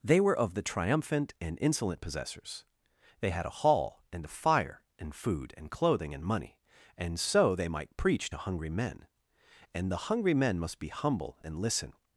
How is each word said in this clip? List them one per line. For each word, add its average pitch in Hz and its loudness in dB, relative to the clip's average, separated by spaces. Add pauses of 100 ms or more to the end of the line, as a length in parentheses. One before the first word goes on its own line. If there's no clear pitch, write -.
They 156 6
were 196 4
of 95 0
the 104 -2
triumphant 143 0
and 82 -4
insolent 120 0
possessors; - -8 (540)
they 104 0
had 87 -2
a - -4 (100)
hall, 117 2
and 82 -8
a - -12
fire, 135 2 (140)
and 76 -8
food 73 -2
and 78 -14
clothing 92 0
and 73 -8
money, 98 -2 (380)
and 85 -4
so 151 4
they 90 -2
might 78 -6
preach - 0
to 80 -8
hungry 80 -4
men, 98 -4 (680)
and 90 0
the 85 -2
hungry 208 2
men 131 4
must 82 -4
be 76 -8
humble 107 -2
and 80 -8
listen! 110 -2 (240)